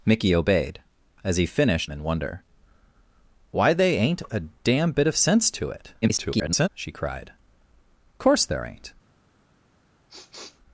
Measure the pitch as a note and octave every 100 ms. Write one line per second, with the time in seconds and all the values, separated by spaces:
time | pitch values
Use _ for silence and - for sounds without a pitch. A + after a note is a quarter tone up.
0 | - A2 G2 E2+ E2 F#2 C2+ - _ _
1 | _ _ G2 F2 E2+ - - D#2+ - D2
2 | D2+ E2 D2 F2 _ _ _ _ _ _
3 | _ _ _ _ _ F2+ A2+ E3+ F#3 A#2
4 | A#2 F3 - A2 D#2+ _ B2 C3 E3 C#3
5 | D3+ - - A3 A3+ - C#2+ - - -
6 | A2+ - - G#2+ D#2+ E2+ E3+ - - -
7 | C#2+ C2 - _ _ _ _ _ _ _
8 | _ _ B3+ D4 - C#2 A#1 G1+ - -
9 | _ _ _ _ _ _ _ _ _ _
10 | _ - - - - _ _